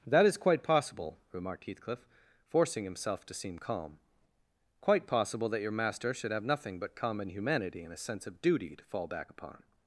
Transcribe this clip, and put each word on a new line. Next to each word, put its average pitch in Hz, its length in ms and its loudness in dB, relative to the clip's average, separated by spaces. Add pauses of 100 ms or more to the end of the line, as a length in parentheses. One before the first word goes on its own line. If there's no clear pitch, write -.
"That 156 200 8
is 202 120 4
quite 170 260 4
possible," 135 540 0 (140)
remarked 90 340 -6
Heathcliff, - 420 -8 (400)
forcing 156 360 2
himself 95 440 -6
to 90 60 -12
seem 90 260 -8
calm: 80 400 -6 (800)
"quite 196 260 4
possible 113 420 2
that 107 120 -2
your 107 100 -2
master 113 420 -2
should 110 180 -4
have 107 120 -2
nothing 110 360 -2
but 95 160 -8
common 104 340 -2
humanity 98 540 -2
and 82 100 -12
a 82 60 -12
sense - 280 -8
of 90 160 -12
duty 120 340 2
to - 80 -20
fall 92 220 -4
back 80 260 -8
upon. - 340 -14 (240)